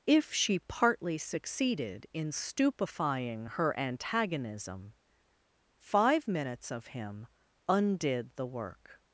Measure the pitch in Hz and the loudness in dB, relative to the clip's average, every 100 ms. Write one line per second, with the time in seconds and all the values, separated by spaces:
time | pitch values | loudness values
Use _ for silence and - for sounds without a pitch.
0 | - 302 - - - 185 - - 233 233 | 6 4 4 -2 2 0 -2 2 2 4
1 | 175 156 - 160 - - 262 185 110 95 | -2 -4 -4 -8 -8 -2 -2 0 -4 -8
2 | - 160 156 143 - - 277 - 190 - | -10 -6 -4 -4 -6 2 2 2 -6 0
3 | 156 131 123 113 113 - 160 120 135 123 | 0 0 -2 -4 -6 0 0 2 -2 -2
4 | - 226 214 156 117 107 - 95 101 - | -2 0 0 -2 -4 -6 -8 -10 -12 -18
5 | _ _ _ _ _ _ _ _ - 202 | _ _ _ _ _ _ _ _ 0 4
6 | 226 311 254 170 135 123 - 120 - 127 | 4 4 0 -2 -2 -6 -8 -8 -8 -8
7 | 107 101 113 _ _ _ - 196 208 190 | -8 -10 -14 _ _ _ 2 4 4 2
8 | 151 123 120 - 127 127 98 87 - - | 2 0 -4 -6 -6 -4 -8 -10 -20 -20
9 | _ | _